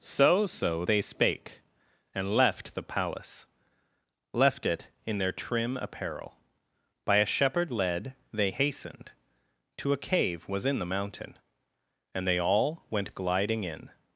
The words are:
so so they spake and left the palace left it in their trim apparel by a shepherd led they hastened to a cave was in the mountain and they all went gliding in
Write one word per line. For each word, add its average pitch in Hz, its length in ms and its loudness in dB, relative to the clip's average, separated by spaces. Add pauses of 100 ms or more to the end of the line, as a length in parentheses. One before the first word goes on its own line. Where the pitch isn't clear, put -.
so 180 440 4
so 85 360 0
they 104 200 2
spake - 640 -2 (520)
and 98 220 -2
left - 380 0
the 90 80 -6
palace - 640 -6 (840)
left 131 340 2
it 85 240 -2 (160)
in 107 100 -2
their 95 160 0
trim 120 460 -4
apparel - 560 -8 (720)
by 101 100 6
a 104 80 6
shepherd 147 480 0
led 101 420 0 (160)
they 104 200 0
hastened - 640 -4 (680)
to 139 140 0
a 139 100 0
cave 101 460 0
was 98 180 -2
in 135 140 0
the 87 60 -2
mountain 98 520 -4 (760)
and 92 120 0
they 90 120 4
all 107 520 2
went 101 240 -2
gliding 98 500 0
in 82 240 -8 (260)